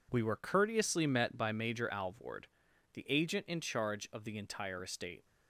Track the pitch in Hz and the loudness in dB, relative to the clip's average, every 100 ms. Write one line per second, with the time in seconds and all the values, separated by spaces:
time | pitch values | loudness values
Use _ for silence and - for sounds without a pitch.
0 | - 123 110 104 - 185 208 226 208 180 | 0 0 2 -2 2 4 4 2 2 4
1 | 151 123 120 120 110 110 113 117 117 101 | 4 4 2 2 0 2 0 0 -2 0
2 | 92 110 62 52 - _ _ _ _ - | -4 -6 -10 -10 -12 _ _ _ _ -12
3 | - 143 160 196 - 170 - 123 107 104 | 0 2 2 -2 -2 -4 -2 0 0 -2
4 | - 113 110 104 98 - 98 92 92 - | -6 -8 -6 -6 -6 -6 -4 -4 -6 -6
5 | 90 85 _ _ | -8 -8 _ _